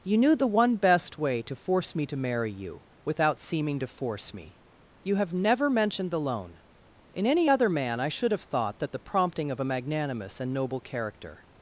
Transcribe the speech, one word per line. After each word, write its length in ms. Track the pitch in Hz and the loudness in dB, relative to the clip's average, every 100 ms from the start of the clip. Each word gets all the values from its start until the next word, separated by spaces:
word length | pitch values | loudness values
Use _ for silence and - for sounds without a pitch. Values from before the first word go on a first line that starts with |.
You 140 | 185 214 | 2 4
knew 180 | 269 | 6
the 120 | 311 262 | 4 4
one 300 | 208 247 214 | 4 4 4
best 420 | 185 175 - - | 4 4 2 -2
way 240 | 147 120 | 0 0
to 120 | - | -4
force 380 | 131 - 185 175 | -8 0 0 0
me 140 | 160 143 | -4 -2
to 100 | 139 | -2
marry 340 | 127 120 113 | -2 0 -2
you, 340 | 98 95 71 - _ | -4 -8 -10 -18 _
without 340 | - 156 156 139 | -6 2 2 0
seeming 380 | - 160 151 143 | -4 -2 -2 -2
to 80 | 127 | -6
force 460 | - 127 104 - | -6 -6 -6 -8
me. 260 | 101 78 - _ _ - - | -14 -16 -20 _ _ -20 -10
"You 120 | 190 202 | -2 0
have 180 | 190 | 0
never 340 | 180 208 233 285 | 0 2 2 2
mentioned 420 | 240 214 - 185 | 2 2 0 -2
the 100 | 165 | -2
loan. 420 | 143 117 87 - - - - - _ | 0 -2 -6 -16 -20 -20 -20 -20 _
In 140 | - 214 | -2 0
any 240 | 330 320 | 2 4
other 200 | 269 226 | 4 4
man 320 | 160 123 117 | 2 -2 -2
I 80 | 143 | -2
should 220 | - 240 | -2 -2
have 140 | 208 | -2
thought 340 | - 135 107 - | -2 -2 -2 -4
that 140 | 143 | -6
the 100 | - | -6
prompting 480 | - 196 180 - 147 | -2 0 0 -2 -4
of 100 | 127 | -4
a 60 | 135 | -2
magnanimous 760 | 127 127 156 147 120 98 - | -4 -2 -2 -2 -4 -8 -6
and 140 | 127 | -4
noble 260 | 135 131 127 | -2 -2 -4
character. 680 | - 123 107 - 80 78 - - | -6 -6 -6 -8 -16 -16 -20 -20